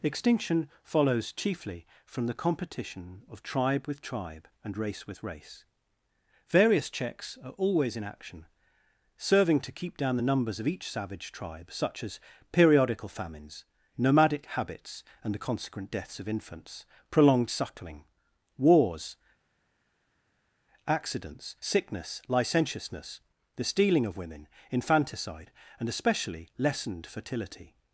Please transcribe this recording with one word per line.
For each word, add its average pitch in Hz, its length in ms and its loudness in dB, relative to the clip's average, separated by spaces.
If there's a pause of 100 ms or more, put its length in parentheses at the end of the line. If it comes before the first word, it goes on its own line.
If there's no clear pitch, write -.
Extinction 165 640 2 (160)
follows 135 480 2
chiefly 101 540 -6 (220)
from - 180 -4
the 117 80 -2
competition 104 960 -4
of - 140 -14
tribe 135 440 0
with 143 140 -8
tribe, 85 460 -8 (160)
and 101 140 -6
race 107 280 -4
with - 180 -12
race. 82 420 -12 (840)
Various 190 400 6
checks - 560 -8
are 127 80 -10
always 165 420 2
in 110 80 -4
action, 87 440 -12 (680)
serving 170 460 4
to - 100 -12
keep - 260 -10
down 131 200 0
the 120 60 0
numbers 120 360 0
of 110 80 -6
each 180 240 -4
savage 98 420 -8
tribe, 82 380 -12
such - 320 -6
as 107 180 -10 (320)
periodical 135 580 6
famines, 76 560 -12 (320)
nomadic 143 480 4
habits - 580 -8 (180)
and 104 120 -4
the 101 60 -4
consequent 104 500 -6
deaths - 280 -8
of 95 100 -8
infants, - 580 -8 (240)
prolonged 135 400 6
suckling, 78 560 -8 (500)
wars, 131 640 4 (1700)
accidents, - 720 -6
sickness, - 680 -4
licentiousness, 127 920 -2 (360)
the 123 80 -6
stealing 185 420 4
of 92 120 -6
women, 80 300 -12 (240)
infanticide, 123 800 0 (260)
and 117 100 -4
especially 92 600 -2 (100)
lessened 123 480 -2
fertility. 104 680 -10 (180)